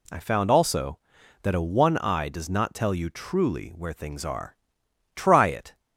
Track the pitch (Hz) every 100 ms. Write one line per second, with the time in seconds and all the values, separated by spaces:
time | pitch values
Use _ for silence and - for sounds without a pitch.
0 | - 78 - 107 101 143 170 78 69 73
1 | _ _ - _ 98 90 85 101 160 165
2 | 101 87 73 80 78 98 110 - 107 90
3 | 82 - - 185 160 71 50 85 85 78
4 | 76 73 78 60 50 _ _ _ _ _
5 | _ - 190 165 101 65 - _ _